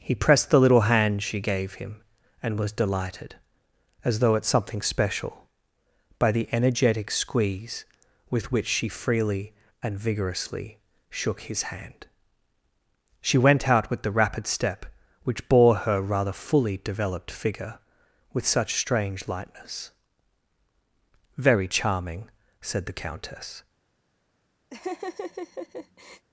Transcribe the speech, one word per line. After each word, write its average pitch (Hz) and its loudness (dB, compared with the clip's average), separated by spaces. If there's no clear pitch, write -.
He 127 -2
pressed - 4
the 143 8
little 127 8
hand 107 2
she - -6
gave 95 -4
him, 101 -12
and 110 -4
was 104 -2
delighted, 95 -2
as 113 0
though 113 4
at 107 -2
something 123 0
special, - -4
by 113 2
the 113 -2
energetic 117 2
squeeze 107 -4
with 120 -2
which 113 0
she - -2
freely 104 -2
and 101 -4
vigorously 101 -4
shook - -4
his - -6
hand. - -12
She - 2
went 135 4
out 120 2
with 120 -6
the 104 -4
rapid 110 0
step - -4
which - -6
bore 120 8
her 101 0
rather 98 -2
fully 113 0
developed 98 -4
figure - -6
with 123 -2
such - 0
strange 101 -2
lightness. - -10
"Very 120 4
charming," 92 -4
said 92 -4
the 87 -8
countess. - -12